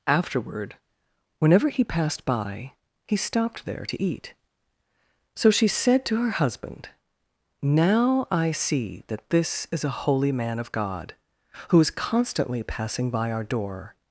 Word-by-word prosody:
Afterward, - - -1 0.6
whenever 180 - +6
he 270 -3 +1
passed 165 -8 -2
by, 115 +1 -4 0.3
he 210 - +1
stopped 230 +3 -2
there - - -7
to - - -6
eat. - - -4 1.0
So 220 - +6
she 220 +1 +4
said 255 +5 +3
to 225 +1 0
her 240 -1 +1
husband, 140 - -3 0.7
"Now 215 - +3
I 165 -2 +1
see 120 - -2
that 110 -1 -8
this 170 -1 +1
is 165 -3 -3
a 145 -3 -4
holy 140 -1 +2
man 115 -3 -3
of 120 - -7
God 95 -5 -5 0.5
who 170 - +8
is 155 - +3
constantly 145 - -1
passing 120 +3 -4
by 115 -1 -2
our 110 0 -3
door. 100 -4 -6
145 Hz, 145 wpm, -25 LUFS, -, 1.0 s, who